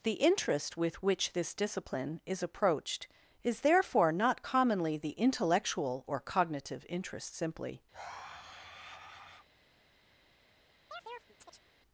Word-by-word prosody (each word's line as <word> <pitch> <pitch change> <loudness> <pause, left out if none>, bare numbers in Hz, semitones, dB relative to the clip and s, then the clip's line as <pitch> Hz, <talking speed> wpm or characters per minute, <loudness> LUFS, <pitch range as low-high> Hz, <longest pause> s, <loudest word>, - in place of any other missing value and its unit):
The 225 - +1
interest 295 - +2
with 170 +2 -2
which 195 -2 +1
this 175 -2 -2
discipline 180 -7 -4
is 190 -1 -4
approached 175 -1 0 0.4
is 235 -1 -2
therefore 300 - +5
not 230 +9 +1
commonly 210 - +2
the 155 -1 -6
intellectual 180 - +1
or 140 -3 -3
cognitive 160 -6 -2
interest 175 +2 -7
simply. 165 -2 -6
180 Hz, 90 wpm, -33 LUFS, 160-220 Hz, 0.4 s, therefore